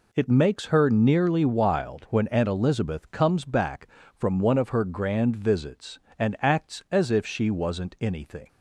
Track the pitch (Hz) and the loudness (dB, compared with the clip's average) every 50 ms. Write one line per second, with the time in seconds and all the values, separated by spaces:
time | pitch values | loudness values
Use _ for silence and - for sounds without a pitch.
0 | _ _ _ - 135 127 123 131 156 196 208 - - - 160 156 147 135 113 107 | _ _ _ -4 0 4 4 4 4 4 2 -2 -4 0 2 2 4 4 4 4
1 | 110 127 147 170 180 175 165 165 160 131 113 113 110 101 82 73 65 - 65 - | 4 4 4 4 2 2 0 2 0 0 2 2 2 2 2 0 -4 -6 -12 -18
2 | - _ - 110 107 104 120 120 120 104 95 95 110 143 147 120 117 76 78 78 | -10 _ 0 0 0 2 0 0 2 2 0 0 0 0 0 0 -2 -4 -4 -8
3 | _ _ - - 156 160 180 170 - 139 123 123 95 71 67 - - _ - - | _ _ -2 0 0 0 0 -2 -4 -2 -2 -2 -2 -2 -8 -12 -18 _ -20 -20
4 | - - _ _ - 98 92 92 98 113 131 135 123 - - 117 107 92 85 98 | -20 -20 _ _ -2 -2 0 2 2 2 2 2 0 -2 -2 -2 -2 -2 -4 -4
5 | 98 98 101 110 117 120 113 107 101 113 104 85 73 71 64 _ - - - - | -4 -2 0 0 0 0 -2 -2 0 0 0 0 -2 -10 -16 _ -20 -20 -20 -20
6 | _ _ - - 113 107 101 - - 135 156 151 _ _ - - _ _ 170 196 | _ _ -6 -4 -4 -4 -2 -2 0 0 0 0 _ _ -18 -18 _ _ 0 0
7 | 180 120 113 107 - - - - 113 107 104 87 85 85 85 90 90 90 - _ | 0 2 0 0 0 -2 -4 -2 -2 -2 0 -2 -2 -4 -4 -6 -8 -10 -8 _
8 | 113 107 90 78 71 _ - 76 - _ _ _ | -4 -4 -4 -6 -10 _ -16 -16 -16 _ _ _